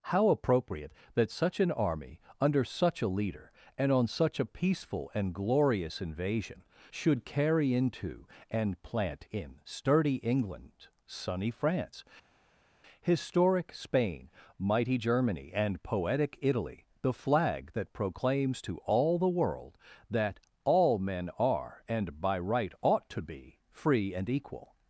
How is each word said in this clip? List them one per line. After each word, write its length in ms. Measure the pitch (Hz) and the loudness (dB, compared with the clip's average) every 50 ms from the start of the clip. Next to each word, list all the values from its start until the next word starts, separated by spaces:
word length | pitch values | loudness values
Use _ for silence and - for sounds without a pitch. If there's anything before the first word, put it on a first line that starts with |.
| - | -4
How 240 | - 175 185 214 214 | 0 2 4 4 4
appropriate 640 | 160 - - - 127 127 123 - 101 76 76 76 - - - - - | 4 2 4 4 4 4 2 -2 -8 -8 -8 -12 -14 -20 -20 -4 0
that 180 | 120 113 110 | 0 0 0
such 280 | - - - 180 - - | 0 -2 -2 -2 2 0
an 120 | 196 175 | 0 0
army, 500 | - - 107 90 80 80 69 69 78 - _ - - _ | 2 0 0 0 0 -2 -6 -12 -16 -20 _ -20 -4 _
under 240 | 135 151 143 139 120 | 2 2 4 2 0
such 380 | - - - 175 175 - - | 0 0 0 0 0 2 0
a 60 | 127 | -2
leader, 440 | 98 90 101 104 95 80 - - - _ - - - _ | -2 0 0 -2 -2 -4 -8 -18 -20 _ -20 -20 -16 _
and 140 | - 135 139 | -2 0 2
on 160 | 135 127 120 | 4 4 2
such 320 | 110 - - 165 151 - - | 2 2 0 0 0 2 -2
a 60 | 127 | -4
peaceful 680 | - _ - 180 185 185 - - - - 85 69 - - | -4 _ -2 0 0 0 -2 -4 -8 -6 -6 -6 -4 -4
and 200 | 104 98 92 82 | -2 -2 -2 -2
glorious 680 | 98 98 107 127 147 147 139 117 98 85 80 - - | -4 -2 2 2 4 4 4 2 0 -2 -6 -6 -6
invasion, 640 | 95 82 78 78 90 98 110 113 95 - - - - _ _ - - - | -6 -6 -4 -4 -2 -2 -2 -2 -4 -6 -12 -18 -20 _ _ -20 -20 -18
should 340 | - - - 160 147 120 _ | -14 0 2 2 2 2 _
carry 480 | - - 143 143 156 165 160 151 135 123 | -4 -2 0 0 2 2 2 2 2 2
into 540 | 123 131 123 - - - 85 62 58 - _ - - - _ | 2 2 0 -2 -4 -8 -8 -8 -10 -16 _ -20 -20 -12 _
and 320 | - 113 110 104 92 _ - | -2 0 0 0 -2 _ -8
plant 440 | - - 117 101 85 73 - - _ | -6 -4 -2 -2 -2 -4 -8 -12 _
in 280 | - 85 76 69 67 - _ | -8 -8 -8 -8 -14 -18 _
sturdy 500 | - - - _ 135 143 160 151 147 131 | -16 -16 -6 _ 4 4 4 4 2 -2
England, 720 | - - 113 123 139 117 95 78 60 62 - _ _ - - _ _ _ | 0 0 0 0 0 0 -2 -6 -12 -14 -20 _ _ -20 -20 _ _ _
sunny 440 | - - - - - 90 92 98 117 | -18 -16 -10 -6 -4 -4 -2 -2 -4
France, 520 | 117 _ - 151 185 160 104 - - - - _ - - _ _ _ _ _ _ _ _ _ _ _ _ _ - - _ | -2 _ -2 0 0 0 -4 -6 -12 -20 -20 _ -20 -20 _ _ _ _ _ _ _ _ _ _ _ _ _ -20 -20 _
historic 720 | _ 175 175 165 - - - 175 180 185 185 180 165 - - | _ 0 0 0 0 -2 2 4 4 4 4 0 -2 -6 -14
Spain, 560 | - - - - 131 117 98 78 65 64 - _ - - - _ - | -18 -8 0 0 2 2 0 -4 -8 -12 -20 _ -20 -20 -20 _ -4
mighty 380 | 95 98 104 117 120 120 131 | 0 2 2 2 2 0 0
Germany, 540 | 123 104 117 117 127 127 117 92 73 67 73 92 | 0 2 2 2 2 2 2 0 -2 -8 -4 -2
and 300 | 101 107 104 95 87 - | 0 0 0 -2 -6 -6
poetic 540 | - 113 101 85 87 120 147 151 143 - - | -4 -2 -2 0 0 0 0 -2 -4 -4 -2
Italy 440 | 143 135 135 117 85 67 - - _ _ _ _ - | 0 0 0 0 -2 -4 -10 -14 _ _ _ _ -2
the 100 | 131 123 | -2 -2
flag 580 | - - 131 143 156 170 127 80 67 69 - - | -2 0 2 2 4 4 2 -2 -4 -8 -6 -6
that 200 | 113 95 _ _ | -6 -6 _ _
proclaims 680 | - 107 95 - - - 127 135 139 139 131 127 - | -4 -4 -4 -2 -2 -2 0 0 2 0 -2 -2 -4
to 160 | - - 87 - - | -6 -8 -8 -8 -2
all 320 | - 104 117 139 160 175 | 0 0 2 2 2 0
the 120 | 170 185 185 | 0 0 0
world 460 | 175 175 156 95 69 64 64 65 - _ - - - - - _ | 2 2 0 0 -2 -4 -10 -16 -20 _ -20 -20 -20 -20 -10 _
that 280 | 104 117 107 101 92 - _ _ _ _ _ | 0 0 0 0 -4 -8 _ _ _ _ _
"all 340 | 139 156 185 180 147 120 98 | 2 4 6 6 4 4 2
men 320 | 95 98 95 90 90 90 - - | 0 -2 -2 -2 -4 -6 -2 0
are, 440 | 117 131 113 71 64 - - - _ | 0 0 2 0 -4 -8 -14 -18 _
and 340 | - 117 113 101 80 73 76 | -4 -2 -2 -2 -2 -4 -2
by 160 | 87 95 98 | -2 0 0
right 380 | 92 87 95 113 123 107 90 - _ - | 0 0 0 0 0 0 -4 -6 _ 0
ought 260 | 131 - - _ _ | 2 2 2 _ _
to 140 | - 104 78 | -8 -8 -8
be, 340 | - 80 67 65 - - _ _ _ | -8 -12 -12 -14 -20 -20 _ _ _
free 420 | _ - - 156 139 113 98 98 90 | _ -4 0 2 2 2 2 -2 -4
and 160 | 92 95 117 | -4 -2 -2
equal." 460 | 127 143 - - - 117 - _ _ _ _ | -2 -4 -4 -8 -14 -14 -16 _ _ _ _